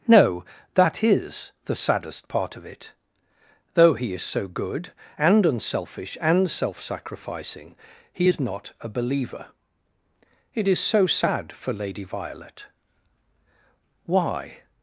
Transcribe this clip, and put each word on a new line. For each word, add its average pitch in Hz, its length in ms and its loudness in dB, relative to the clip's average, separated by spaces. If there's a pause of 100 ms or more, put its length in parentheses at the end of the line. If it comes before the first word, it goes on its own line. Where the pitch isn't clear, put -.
"No, 113 360 6 (300)
that 180 300 2
is 131 480 0 (140)
the 127 100 -2
saddest 87 520 -2
part 95 280 -4
of 87 100 -16
it. - 280 -16 (800)
Though 165 180 8
he 113 200 -4
is 92 100 -8
so 101 240 -4
good, 104 440 -6 (260)
and 185 280 4
unselfish, 104 760 -2
and 175 280 2
self - 320 -6
sacrificing, 85 960 -10 (360)
he 180 180 2
is 180 140 2
not 98 400 -6
a 123 80 -10
believer. 123 600 -4 (1040)
It 196 140 0
is 185 120 2
so 202 260 2
sad 147 460 -2
for - 200 -6
Lady 101 320 -6
Violet." 80 600 -10 (1400)
"Why?" 120 580 -2 (180)